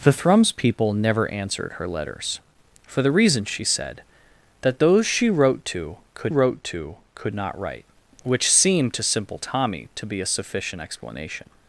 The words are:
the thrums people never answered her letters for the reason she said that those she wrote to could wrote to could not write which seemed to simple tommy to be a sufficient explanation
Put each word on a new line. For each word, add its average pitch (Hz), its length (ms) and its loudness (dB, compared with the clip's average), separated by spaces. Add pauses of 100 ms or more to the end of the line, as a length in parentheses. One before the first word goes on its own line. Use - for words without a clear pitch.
the 143 80 8
thrums 202 400 4
people 110 420 0
never 107 380 0
answered 98 460 -8
her 87 100 -8
letters 76 520 -8 (480)
for - 160 -2
the 135 80 4
reason 156 340 4
she - 180 -8
said - 380 -4 (640)
that 131 180 0
those 202 260 6
she - 240 0
wrote 139 360 2
to 85 300 -8 (180)
could - 200 -4
wrote 131 380 2
to 82 320 -8 (180)
could - 200 -6
not 98 240 -6
write 73 280 -8 (380)
which 127 280 0
seemed 170 420 4
to 113 100 -6
simple 95 340 -4
tommy 110 580 -4
to - 100 -10
be 104 140 -6
a 92 60 -4
sufficient - 560 -6
explanation 73 680 -12 (200)